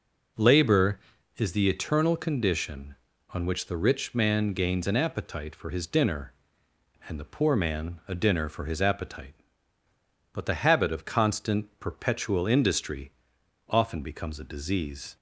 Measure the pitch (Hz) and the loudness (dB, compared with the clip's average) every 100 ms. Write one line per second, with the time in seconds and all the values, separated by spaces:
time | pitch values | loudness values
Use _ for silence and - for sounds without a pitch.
0 | _ _ _ - 110 147 131 98 98 104 | _ _ _ 4 6 6 6 6 4 0
1 | _ _ _ - 104 98 98 90 - 151 | _ _ _ -4 -2 2 2 0 0 2
2 | 160 165 - 143 104 85 - 71 69 71 | 2 0 -2 0 0 0 -4 -10 -12 -18
3 | _ _ _ 90 87 90 - 85 101 139 | _ _ _ -4 -2 -4 -4 0 0 0
4 | - 120 107 107 104 98 90 92 90 110 | -2 0 0 2 0 0 0 0 0 0
5 | 160 - - 78 76 - 82 90 85 156 | -2 -4 -8 -8 -10 -10 -6 -6 -2 0
6 | 123 76 69 _ _ _ _ _ _ _ | 2 0 -8 _ _ _ _ _ _ _
7 | - 78 71 - 151 123 82 78 82 87 | -10 -10 -10 -2 2 2 0 -2 -6 -10
8 | - 92 107 85 78 - 73 80 98 101 | -8 0 2 2 -2 -6 -6 0 0 0
9 | - - 69 - _ _ _ _ _ _ | -6 -10 -14 -18 _ _ _ _ _ _
10 | _ _ _ - 90 82 151 160 87 80 | _ _ _ -6 -2 0 4 4 2 -2
11 | - - 107 - - 104 107 _ 92 - | -2 2 2 0 -2 -2 -4 _ -10 -4
12 | - 113 - 95 95 131 110 80 - 69 | -4 -4 -2 0 2 2 2 0 -4 -10
13 | 69 _ _ _ _ _ - 113 110 78 | -10 _ _ _ _ _ 0 2 2 -4
14 | 71 - 80 71 69 71 76 98 73 71 | -8 -8 -8 -8 -10 -10 -2 -2 -2 -8
15 | - - | -14 -16